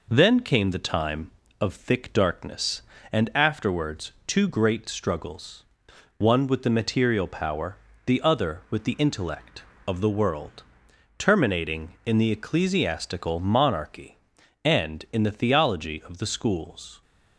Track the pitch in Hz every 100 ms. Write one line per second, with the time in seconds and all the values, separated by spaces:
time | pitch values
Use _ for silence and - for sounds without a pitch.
0 | - 113 190 247 247 123 98 90 - 87
1 | 78 78 80 _ _ _ 101 - - 123
2 | - 110 92 - - - - - - -
3 | - 110 110 143 151 147 107 87 78 78
4 | - - - 202 202 110 110 110 - -
5 | - 85 82 80 - - _ _ _ -
6 | _ _ 107 123 135 127 123 113 110 131
7 | 123 110 85 - 80 76 82 - - -
8 | - 127 160 147 90 80 - 110 - -
9 | 147 - 85 73 - - - - - 90
10 | 107 101 101 73 73 - - _ _ _
11 | _ _ - 208 120 87 78 80 80 -
12 | - 110 113 104 - 160 185 190 98 80
13 | - 90 85 85 95 117 143 87 76 -
14 | 69 _ _ _ _ _ 147 147 78 80
15 | - 113 107 - 120 143 151 90 78 78
16 | - 87 107 - 117 87 78 - - -
17 | _ _ _